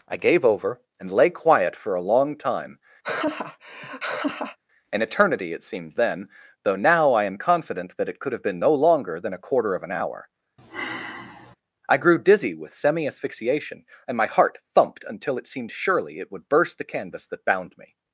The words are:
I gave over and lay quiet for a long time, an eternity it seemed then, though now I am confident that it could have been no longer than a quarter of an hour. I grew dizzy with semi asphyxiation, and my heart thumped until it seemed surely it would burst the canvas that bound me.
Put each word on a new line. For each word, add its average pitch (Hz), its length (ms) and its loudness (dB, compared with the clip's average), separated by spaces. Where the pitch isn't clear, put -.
I 92 100 -8
gave 139 260 4
over 104 380 2
and 92 120 -8
lay 123 180 6
quiet 156 460 2
for 98 200 -4
a 90 60 -2
long 127 340 2
time, 87 440 -6
an 104 100 -2
eternity 101 520 0
it 80 100 -8
seemed 82 300 -8
then, 98 360 -2
though 98 120 0
now 147 380 4
I 107 120 4
am 95 120 -4
confident 98 600 -2
that 95 120 -2
it 90 100 -12
could 135 140 -6
have 107 100 -10
been 95 160 -2
no 117 160 4
longer 139 460 2
than 95 140 -6
a 90 60 -10
quarter 107 360 0
of 87 80 -6
an 87 80 -10
hour. 80 380 -6
I 139 100 4
grew 160 240 4
dizzy 170 320 4
with 78 180 -14
semi 151 360 0
asphyxiation, - 760 -6
and 123 100 -6
my 110 100 2
heart - 340 2
thumped 135 360 4
until 120 280 -6
it - 120 -8
seemed 117 240 -8
surely 92 480 -2
it 92 100 -12
would 92 180 -14
burst 165 300 2
the 143 60 -8
canvas 92 420 -10
that - 200 -10
bound 92 300 -2
me. - 200 -20